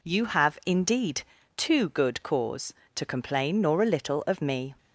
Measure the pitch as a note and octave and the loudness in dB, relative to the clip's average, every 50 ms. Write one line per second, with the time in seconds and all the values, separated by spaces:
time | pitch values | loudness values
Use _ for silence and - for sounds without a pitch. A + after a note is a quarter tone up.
0 | _ E3+ F3 G#3 A#3 G#3 - E3 D3 D3+ - - - F#3 F3+ F3+ F#3 F#3+ A#3 B3+ | _ 0 0 0 0 2 2 4 4 2 2 -2 -2 0 0 2 2 2 0 0
1 | B3 E3 C#3 - - _ _ _ _ _ _ - - - D#4+ D4 G#3+ E3 _ - | 0 -2 -4 -6 -10 _ _ _ _ _ _ -8 0 0 2 2 2 0 _ 0
2 | C#3 B2+ - - - - D#3 C3 A#2 A2+ B2 - - - - _ _ _ _ - | 0 0 0 -4 -4 -2 -2 0 0 -2 -6 -8 -10 -12 -14 _ _ _ _ -8
3 | C#3+ - - B2+ - - C#3 C3+ C3+ D3 F3+ A3 G3+ D3+ D#3 F3 A3 A#3 F3+ C#3+ | -6 -4 -4 -6 -4 -2 -2 0 0 0 0 2 2 2 2 2 2 2 0 0
4 | - - C#3 D3 - - F#3+ - D#3 C#3 C3+ B2+ B2+ C3+ C#3 _ _ _ | 0 -2 -2 -2 0 -2 -2 -2 -2 -2 -2 -2 -4 -8 -12 _ _ _